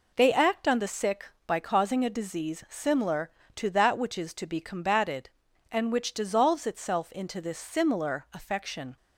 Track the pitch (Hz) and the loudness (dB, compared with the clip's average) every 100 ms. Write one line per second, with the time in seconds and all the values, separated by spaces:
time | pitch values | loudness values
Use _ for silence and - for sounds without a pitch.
0 | _ - 254 240 320 392 311 240 202 - | _ 4 6 6 4 4 2 2 0 -2
1 | 208 196 - _ - 165 - 202 196 254 | -2 -2 -10 _ -4 -4 2 2 2 0
2 | 247 220 196 175 156 160 - - 285 294 | 0 -2 -6 -4 -4 -6 -12 -4 2 2
3 | 196 151 160 _ _ - 208 190 220 226 | 2 0 -4 _ _ -6 0 4 4 4
4 | 240 - 160 - 165 165 - 185 175 214 | -4 -4 -8 -8 -6 -6 -6 -4 2 2
5 | 202 135 - _ _ _ _ 226 226 240 | 2 -4 -10 _ _ _ _ -2 0 -2
6 | 240 - 202 220 277 330 226 - - 175 | -2 -6 0 4 4 2 -4 -6 -2 -2
7 | 160 - 190 190 165 160 - 320 330 202 | -4 -10 -8 -8 -8 -10 -6 0 2 2
8 | 151 139 - 175 - 202 - - 131 127 | 0 -4 -6 -18 -6 -6 -6 -10 -10 -14
9 | _ | _